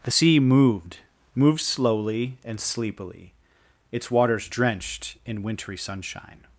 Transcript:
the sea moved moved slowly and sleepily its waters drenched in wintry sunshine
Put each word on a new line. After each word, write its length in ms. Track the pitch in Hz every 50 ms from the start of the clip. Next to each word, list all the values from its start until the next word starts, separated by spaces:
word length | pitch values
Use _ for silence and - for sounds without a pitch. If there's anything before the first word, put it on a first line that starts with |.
| -
the 80 |
sea 320 | 127 - - 156 165 160 147
moved 580 | 135 127 131 139 139 127 107 95 85 87 - - _ _ _ _ _ _ _
moved 280 | 123 139 151 156 160
slowly 760 | - - - 143 127 117 110 107 107 107 110 113 120 127 127 _ -
and 140 | 113 110 104
sleepily 720 | - - - 120 113 107 101 - 95 90 92 90 87 95 _ _ _ _ _ _ _ _ _ _ _ _
its 200 | - 120 - -
waters 380 | 120 120 123 117 113 104 -
drenched 720 | - - 117 123 123 107 92 - - - - - - - _ _
in 180 | 113 110 104
wintry 340 | 98 110 110 - - - 98
sunshine 680 | 90 - - 98 95 90 - - 92 - - - - _ _ _